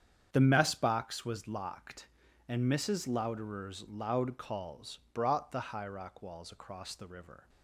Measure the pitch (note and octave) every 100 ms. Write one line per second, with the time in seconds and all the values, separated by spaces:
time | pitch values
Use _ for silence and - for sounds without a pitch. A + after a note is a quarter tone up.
0 | _ _ _ C3 C3+ C#3 D#3 - A#2+ A2+
1 | A#2 - A#2+ A2 G2+ G#2+ F#2 - - -
2 | - _ _ _ - A#2+ B2 C#3 - G3
3 | C3+ A#2+ A2+ A2 G#2+ G2+ F#2+ F#2+ G#2 G#2+
4 | A2 B2 B2+ A#2+ - G#2 F2 C#2+ - -
5 | _ A#2+ A#2+ D3 - B2+ - A2 G2+ G2
6 | F#2 - F#2+ E2+ F2+ - - F#2+ F#2 -
7 | F#2 F2+ E2 - - _